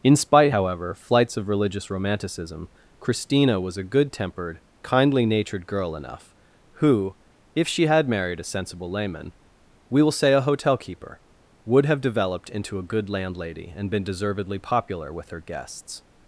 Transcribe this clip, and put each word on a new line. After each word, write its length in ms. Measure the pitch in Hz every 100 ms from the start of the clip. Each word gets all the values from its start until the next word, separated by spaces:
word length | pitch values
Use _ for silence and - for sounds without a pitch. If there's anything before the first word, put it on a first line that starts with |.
In 120 | 131
spite, 380 | 143 - 147 147
however, 440 | 110 92 87 90
flights 420 | 90 - 120 120 -
of 120 | 101
religious 420 | 101 104 98 -
romanticism, 760 | 95 98 104 95 - 85 80 87 _ _ _
Christina 580 | - 120 - 139 139 101
was 180 | 92 92
a 60 |
good 300 | 92 131 143
tempered 480 | - 95 - 85 80 _ _
kindly 460 | - 131 139 135 113
natured 400 | 110 101 98 85
girl 300 | 101 90 78
enough, 360 | 65 - - _ _ _ _
who, 420 | - 151 113 95 - _ _ _
if 140 | 156 165
she 200 | - 156
had 220 | 156 139
married 300 | 107 90 85
a 60 |
sensible 440 | - 98 92 87 87
layman, 460 | 101 101 78 80 _ _ _ _ _ _
we 100 | 135
will 120 | 151
say 200 | - 143
a 80 | 139
hotel 360 | 135 143 147 127
keeper, 420 | - 90 - - _ _ _ _
would 200 | 110 131
have 160 | 143 147
developed 480 | 131 110 95 90 -
into 300 | 104 101 98
a 40 |
good 260 | 92 110 101
landlady 680 | 101 92 87 82 82 85 85
and 140 | 101
been 140 | 107
deservedly 520 | 98 90 104 98 95 98
popular 560 | - 120 - 90 73
with 180 | 82 -
her 100 | 82
guests. 600 | - 76 62 - - - _ _